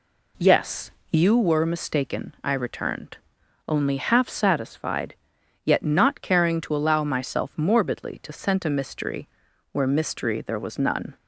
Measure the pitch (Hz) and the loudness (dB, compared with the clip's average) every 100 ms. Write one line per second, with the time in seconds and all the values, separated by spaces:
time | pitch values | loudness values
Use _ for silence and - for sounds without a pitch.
0 | _ _ _ _ 180 160 - - - _ | _ _ _ _ 4 6 2 -12 -14 _
1 | _ 156 180 240 190 156 165 165 - 147 | _ 2 4 4 4 2 2 -2 -2 -2
2 | 139 110 - - - 139 123 - 76 55 | -2 -6 -8 -8 -4 -2 -4 -4 -6 -6
3 | - - _ _ _ _ - 151 139 139 | -10 -18 _ _ _ _ -2 0 2 -2
4 | - 240 254 - 202 151 113 - - 71 | 2 2 2 0 2 2 -2 -8 -6 -4
5 | 73 - _ _ _ _ - 147 147 151 | -6 -12 _ _ _ _ 0 2 2 2
6 | 247 - - 180 170 165 - 147 151 156 | 2 0 0 2 2 0 -2 -2 2 0
7 | 147 127 - - 151 - 160 226 156 117 | 0 -2 -2 -4 -4 -2 2 2 2 -4
8 | - - - - - 190 156 143 135 - | -6 -10 -12 -6 -2 0 0 -2 -4 -6
9 | - - - _ _ _ _ 143 135 143 | -6 -6 -10 _ _ _ _ -2 2 0
10 | 156 - 117 110 - 110 107 - 135 - | -2 -4 -4 -2 -4 -4 -4 -2 -2 -2
11 | - - | -6 -14